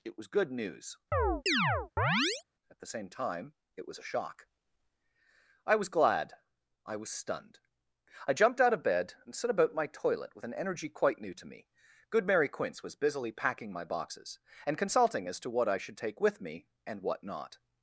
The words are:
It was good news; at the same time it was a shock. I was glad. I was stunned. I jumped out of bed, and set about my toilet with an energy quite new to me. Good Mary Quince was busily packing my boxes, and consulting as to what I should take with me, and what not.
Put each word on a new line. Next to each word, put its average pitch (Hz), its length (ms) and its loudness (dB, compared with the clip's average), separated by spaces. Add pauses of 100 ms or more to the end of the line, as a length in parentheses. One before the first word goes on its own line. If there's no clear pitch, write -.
It 110 140 -10
was 107 100 -12
good 127 240 2
news; 101 460 -6 (1700)
at - 100 -20
the - 60 -14
same 101 240 -8
time 110 460 -6 (200)
it - 120 -10
was - 100 -12
a - 120 -12
shock. - 380 -6 (1160)
I 214 100 4
was 208 140 0
glad. 107 460 4 (500)
I 107 100 -8
was 107 160 -10
stunned. - 480 -8 (680)
I 139 60 2
jumped 240 260 4
out 247 140 6
of 160 100 -2
bed, 90 300 2 (120)
and 120 80 -14
set - 160 -4
about 175 240 4
my 151 140 -2
toilet 90 480 -2
with 104 100 -12
an 120 120 -8
energy 165 340 -6
quite 139 320 2
new 95 140 -10
to - 100 -16
me. 65 220 -18 (420)
Good 214 160 2
Mary 175 240 6
Quince - 320 -4
was - 140 -10
busily 139 360 0
packing 120 400 -2
my 87 140 -6
boxes, - 540 -6 (260)
and 151 140 -2
consulting 196 500 2
as 92 140 -6
to 131 80 -6
what 117 180 2
I 98 80 4
should 104 220 -8
take 107 240 -6
with 208 180 2
me, 82 300 -10 (160)
and 104 160 -8
what 90 220 -2
not. 80 340 -10 (240)